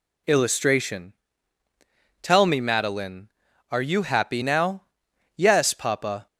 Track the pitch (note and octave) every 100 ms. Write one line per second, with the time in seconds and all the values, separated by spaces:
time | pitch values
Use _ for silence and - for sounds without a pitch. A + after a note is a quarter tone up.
0 | _ _ - D3 A#2+ - C#3+ C3+ - G2
1 | F2 _ _ _ _ _ _ _ _ _
2 | _ _ - F#3 F#3+ C#3 A#2+ A2+ G#2 G2+
3 | F#2+ F#2 G#2 _ _ _ _ B2 C3+ F#3+
4 | E3 B2+ G#2+ A#2+ B2+ D3+ F3+ F#3+ _ _
5 | _ _ _ - F#3+ G3 - - B2 G#2+
6 | G#2 G2+ _